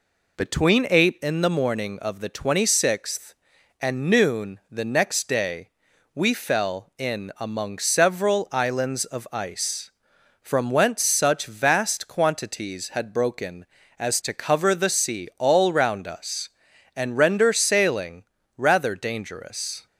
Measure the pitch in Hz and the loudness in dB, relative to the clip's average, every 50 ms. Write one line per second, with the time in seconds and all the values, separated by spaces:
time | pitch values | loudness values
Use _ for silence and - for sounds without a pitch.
0 | _ _ _ _ _ _ _ - - - - - 160 170 202 254 262 - 185 165 | _ _ _ _ _ _ _ -6 -6 -4 0 2 4 6 4 4 4 4 4 4
1 | 165 180 - _ - 147 160 165 175 175 175 151 131 123 113 110 104 101 101 - | 4 4 0 _ -4 -4 0 0 0 2 2 2 0 0 0 -2 -4 -6 -8 -6
2 | - 107 101 98 107 104 _ - - 135 147 185 220 208 - - - 131 110 101 | -6 -6 -6 -6 -10 -10 _ -4 -2 0 2 2 2 2 2 2 2 2 0 0
3 | - - - - - - _ _ _ _ _ _ _ _ _ _ - 131 127 127 | -4 -10 -10 -10 -12 -16 _ _ _ _ _ _ _ _ _ _ -4 -4 -2 -2
4 | 139 160 214 240 214 151 120 110 104 98 95 98 _ _ 110 113 113 113 123 151 | 0 4 4 4 4 4 2 -2 -4 -8 -10 -14 _ _ -6 -6 -4 0 0 0
5 | 202 - - - - - 131 113 101 90 87 85 98 _ _ _ _ _ _ _ | 0 0 -2 -6 -2 -2 0 0 0 -2 -4 -8 -12 _ _ _ _ _ _ _
6 | _ _ _ 135 180 226 240 - - - 131 110 101 95 92 95 98 _ _ - | _ _ _ 0 0 0 0 -2 -2 -2 0 0 0 -2 -4 -6 -10 _ _ -6
7 | 131 127 117 104 98 95 - - 113 107 110 110 107 101 101 98 - - - - | -4 -4 -4 -4 -6 -10 -10 -10 -8 -6 -4 -6 -6 -6 -6 -6 -2 0 4 4
8 | 165 185 185 180 196 208 202 202 196 - - 131 123 127 127 127 131 131 135 123 | 4 4 4 2 2 2 2 2 0 -2 -2 0 0 0 0 0 -2 -2 -2 -4
9 | - - 139 123 117 - - 113 101 90 98 - - - - - - - _ _ | -6 -6 -6 -10 -10 -6 -6 -6 -6 -6 -6 -6 -6 -6 -6 -8 -10 -14 _ _
10 | _ _ _ _ _ _ _ _ _ - - 131 123 123 127 147 190 240 226 - | _ _ _ _ _ _ _ _ _ 0 0 0 0 2 4 4 4 4 2 0
11 | - - - - 147 143 151 - - - 110 107 135 139 156 185 214 - - - | 0 0 2 2 2 2 2 0 -4 -14 -6 0 2 4 4 4 2 -2 -4 -6
12 | - - - - 160 156 156 - 131 117 - - 107 98 92 92 - - - 123 | -8 -8 -2 0 0 0 0 -2 -10 -10 -8 -8 -8 -8 -8 -8 -10 -6 -6 -6
13 | 117 107 104 120 123 120 120 - 104 90 87 87 90 _ _ _ _ _ _ _ | -6 -2 -2 0 0 0 -2 -6 -10 -10 -10 -14 -20 _ _ _ _ _ _ _
14 | 120 123 123 - - - - - - - 151 151 170 196 196 170 190 190 - - | -4 -2 -2 -2 -4 -6 -10 -8 2 2 2 4 4 2 2 2 0 0 0 0
15 | - - 117 101 87 - _ _ 123 135 156 180 190 185 165 156 131 117 104 98 | -2 -2 -4 -6 -8 -12 _ _ 2 4 6 6 4 4 4 2 2 2 0 -4
16 | 90 87 80 - - - - - - - _ _ _ _ _ _ _ _ _ 131 | -8 -10 -12 -10 -10 -10 -8 -8 -10 -12 _ _ _ _ _ _ _ _ _ -6
17 | 127 123 120 123 147 170 196 202 220 233 214 - - - 208 202 196 180 127 107 | -6 -4 2 4 4 4 4 4 2 2 2 2 0 2 2 4 4 2 2 -2
18 | 90 85 85 90 _ _ _ _ _ _ _ - 123 147 175 190 139 117 98 92 | -6 -8 -12 -18 _ _ _ _ _ _ _ 0 2 4 4 4 2 -2 -6 -4
19 | - 113 113 113 101 - 87 - - - - - - - - - - _ _ | -6 -6 -6 -6 -8 -10 -12 -14 -14 -14 -10 -10 -10 -10 -10 -12 -16 _ _